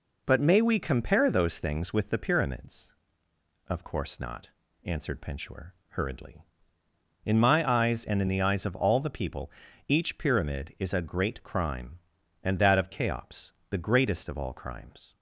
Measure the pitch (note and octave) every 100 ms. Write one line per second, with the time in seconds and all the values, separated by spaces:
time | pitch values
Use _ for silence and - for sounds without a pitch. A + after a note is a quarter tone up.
0 | _ _ - C3 D3 G3 A#3 A3 - B2+
1 | - G#3+ C#4 A2 E2+ - D#2 D2+ F2 G#2+
2 | - A#2 - F3+ D2+ A#1+ C#2 - - _
3 | _ _ _ _ _ _ _ F2+ - D#2
4 | C#2 - A#1+ A1+ - _ _ _ - D#2+
5 | - C#2+ - C#2+ - - E2 _ _ -
6 | C#2 C2+ - D2+ - _ _ _ _ _
7 | _ _ - A2 A#2+ D#3+ C3+ A#2+ A#2 A#2
8 | - G2+ F#2+ F#2+ F#2+ G2 G2+ F2+ G2 B2
9 | D3 - F#2+ C#2+ C2+ - - - - D3
10 | F3 - D3 A#2+ D2+ C#2 - - F#2 F#2
11 | D#2+ F2+ G2+ - - F#2+ D#2+ B1+ B1 E2
12 | _ _ _ _ F2+ F#2 G2+ F#2+ F#2 -
13 | A#2 B1 - - - _ _ F#2+ E2 B2
14 | B2 G#2 - D2 C2 - C2 A1+ C2+ -
15 | - _